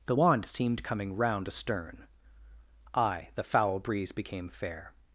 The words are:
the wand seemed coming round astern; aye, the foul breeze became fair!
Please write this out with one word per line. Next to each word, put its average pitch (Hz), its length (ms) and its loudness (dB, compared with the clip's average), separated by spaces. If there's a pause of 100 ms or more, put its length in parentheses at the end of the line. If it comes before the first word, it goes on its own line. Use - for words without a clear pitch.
the 127 100 4
wand 135 340 6
seemed 120 380 0
coming 101 320 -4
round 104 320 0
astern; 95 600 -6 (840)
aye, 104 420 0
the - 80 -2
foul 98 380 2
breeze 101 320 -2
became 95 360 -8
fair! 82 480 -10 (180)